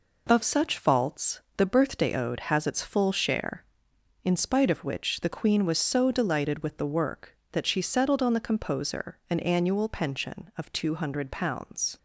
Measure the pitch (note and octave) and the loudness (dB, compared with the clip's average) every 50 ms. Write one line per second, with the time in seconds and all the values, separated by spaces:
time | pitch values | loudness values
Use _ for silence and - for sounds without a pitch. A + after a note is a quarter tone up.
0 | _ _ _ _ _ - A#3 A#3 - - - D4 D#4+ - - - - D#3 C3+ B2 | _ _ _ _ _ 2 2 4 4 0 0 0 0 0 -2 0 2 4 4 4
1 | B2 D3 - - - - - - _ _ _ - G3 F#3+ - B3+ C4+ C4+ - - | 2 0 -4 -4 -4 -4 -4 -6 _ _ _ 0 0 4 4 4 4 2 0 -2
2 | D#3+ A#2+ - B2+ B2 A#2 B2 - - - D#3 D3+ - D3+ B2+ - - - - G3+ | -2 0 0 -2 -2 -2 -4 -6 -2 0 0 0 0 -2 -4 -4 -8 -2 0 0
3 | G3 F#3+ F#3+ - - - C3 - - - - - _ _ _ _ _ _ _ _ | 2 2 0 0 -2 0 -2 -2 -2 -6 -8 -10 _ _ _ _ _ _ _ _
4 | _ _ _ _ _ F#3 F3+ - - - - C4+ C#4 G#3 D#3 - - C#3+ A2 - | _ _ _ _ _ 0 2 2 2 2 4 4 4 4 2 0 -2 -6 -6 -4
5 | - - - - - E3 - - - G#3+ G#3 G#3 G3 E3+ D#3+ - - - - B3+ | -4 -6 -6 -2 -4 -4 -4 2 2 4 4 4 4 2 2 0 0 2 2 4
6 | B3+ C4 B3+ - A#3 F#3+ D#3+ D3 C#3+ D3 D3 D3+ - D3+ - - D3 C#3+ D3 E3 | 2 4 2 2 2 2 2 2 2 0 -2 -2 -4 -6 -4 -4 -4 -2 0 0
7 | D#3 - - _ - - _ _ _ _ - E3 - - - F#3+ F3 - - B3+ | 0 -2 -4 _ -16 -20 _ _ _ _ -4 -2 -2 0 -2 -2 -2 0 0 2
8 | C4 C#4 C#4+ C4 C4 B3 A#3 A3+ - - A3 G#3+ - - C#3+ C3+ - - - - | 2 2 2 2 2 2 0 0 0 0 -2 -2 0 -2 -2 -2 -2 -4 -4 -6
9 | - - - _ _ _ F3 E3+ - F3 F3 F3 F3 F3+ F#3+ G3+ G#3+ A3 - - | -8 -10 -12 _ _ _ -2 -2 2 2 2 2 2 2 2 0 -2 -2 -2 -2
10 | E3+ C#3 C3+ - - - - - D#3+ - _ - D#3 - - - - D#3 D#3+ D#3 | -2 -2 -2 -4 -6 -8 -8 -12 -14 -12 _ -12 -12 -8 -6 -4 -2 -2 -2 -2
11 | E3+ C#3+ C3+ D3 C#3 C3 - - F3 D#3 B2 - - _ - - - - - _ | -4 -4 -2 -4 -6 -6 -4 -4 -4 -4 -4 -6 -10 _ -8 -6 -6 -6 -4 _